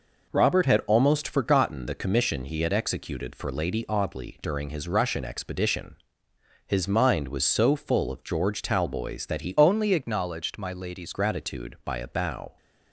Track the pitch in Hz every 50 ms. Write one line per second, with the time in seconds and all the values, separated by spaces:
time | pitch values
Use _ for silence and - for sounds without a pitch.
0 | _ _ _ _ _ _ - 95 107 135 165 185 165 139 113 - - - 107 117
1 | 131 143 151 - - - - 143 117 - 151 139 120 - 73 69 62 64 71 -
2 | - 95 98 120 123 - - 67 64 71 78 78 80 82 92 107 - - - 80
3 | - - 71 62 64 64 - - - 71 65 71 80 87 95 113 117 - 107 104
4 | 101 92 - - 60 53 - - - 85 73 71 73 73 78 76 73 85 87 107
5 | 123 120 - - 65 58 - - - - 78 82 104 110 - - - - - _
6 | _ _ _ _ _ _ _ _ _ _ _ _ _ _ 101 95 85 98 98 110
7 | 127 131 104 80 71 67 67 65 64 - - - 110 131 151 143 - - 131 104
8 | 73 62 65 - _ - - 80 87 104 107 - - - 110 95 90 71 64 64
9 | 62 57 57 57 - - 80 71 76 87 92 - 147 170 202 220 214 208 190 156
10 | - - 110 98 90 90 85 82 80 - - - 98 92 92 90 92 90 90 90
11 | 87 - - - 101 107 95 80 - - - 64 58 58 - - _ - 64 60
12 | 60 - _ 90 90 85 64 50 50 50 _ _ _ _ _ _ _ _